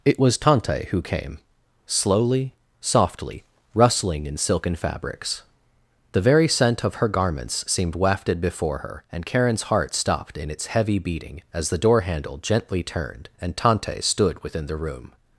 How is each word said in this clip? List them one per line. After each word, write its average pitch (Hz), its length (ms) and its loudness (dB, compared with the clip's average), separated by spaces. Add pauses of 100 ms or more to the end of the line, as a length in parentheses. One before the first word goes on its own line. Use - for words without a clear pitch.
It - 160 4
was 131 160 6
Tante 123 540 2
who 87 140 0
came, - 340 -6 (480)
slowly, 120 680 0 (240)
softly, - 640 0 (320)
rustling 104 500 4
in 73 100 -6
silken 87 400 0
fabrics; - 680 -6 (720)
the 92 120 2
very 156 220 6
scent 120 360 2
of 104 120 -2
her 120 120 0
garments 92 600 -2
seemed 87 280 -2
wafted 92 460 0
before 82 380 -2
her, - 340 -12
and 85 140 -6
Karen's 123 380 0
heart 92 300 0
stopped 76 440 -2
in 78 120 -6
its - 180 -8
heavy 104 320 0
beating 82 420 -6 (100)
as 85 160 -4
the 90 100 -2
door 113 220 6
handle 80 380 -4
gently 104 440 -2
turned - 460 -8 (140)
and 90 160 -6
Tante 110 420 0
stood - 420 0
within 73 260 -8
the 78 100 -6
room. 69 340 -8 (260)